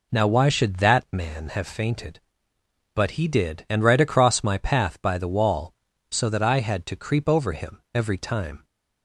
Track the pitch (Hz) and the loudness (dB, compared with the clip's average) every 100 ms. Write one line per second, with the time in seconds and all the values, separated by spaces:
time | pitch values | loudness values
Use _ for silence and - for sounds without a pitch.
0 | _ 113 107 117 143 - 110 92 101 127 | _ 0 2 4 2 2 -2 4 4 4
1 | - 92 82 76 78 104 87 - 110 113 | 2 -6 -6 -8 -8 -6 -8 -6 -4 -4
2 | 82 - _ _ _ _ _ _ _ - | -10 -16 _ _ _ _ _ _ _ -2
3 | 101 - 165 135 85 80 - 107 113 123 | -2 0 0 0 0 -6 -4 2 4 4
4 | 151 - 123 - 107 98 - 135 92 - | 2 4 4 4 -2 -2 0 0 0 -2
5 | 101 92 90 98 107 80 78 _ _ _ | -4 -2 -2 0 0 0 -8 _ _ _
6 | _ - 117 107 110 135 113 95 - - | _ -4 -2 0 0 0 -2 -4 -6 -12
7 | - 147 147 156 120 78 - - _ 120 | -4 -2 2 0 0 -6 -10 -14 _ -4
8 | 110 95 - 113 82 69 _ _ _ _ | -2 -4 -4 -6 -6 -10 _ _ _ _